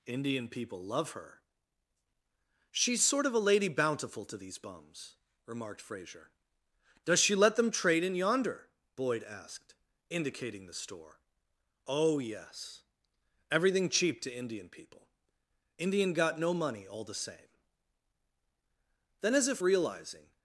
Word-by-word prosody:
Indian 130 -1 -3
people 115 -7 -10
love 150 - -3
her." - - -16 1.3
"She's 240 -3 +4
sort 285 +3 +5
of 275 - 0
a 220 -3 +2
Lady 205 -1 +5
Bountiful 150 - -1
to 110 - -11
these 95 -2 -13
bums," 80 -5 -16 0.3
remarked 115 -3 -11
Fraser. - - -14 0.7
"Does 175 +1 +5
she 205 +4 +6
let 215 +2 +6
them 230 -1 +3
trade 165 -4 +3
in 185 0 -2
yonder?" 260 - -1 0.3
Boyd 125 -4 -3
asked, - - -15 0.3
indicating 125 - -6
the 85 - -20
store. 80 -1 -12 0.7
"Oh 150 +2 +1
yes! 110 -4 -11 0.7
Everything 185 +2 +3
cheap 175 -3 +2
to 130 -2 -7
Indian 110 -8 -10
people. - - -23 0.7
Indian 190 +1 +1
got 160 -1 +1
no 170 +2 0
money, 140 - -4
all 110 +2 -11
the - - -14
same." - - -8 1.7
Then, 210 +6 +1
as 280 -1 +5
if 255 -8 -2
realizing 180 -3 -1
160 Hz, 130 wpm, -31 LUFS, 115-195 Hz, 1.7 s, she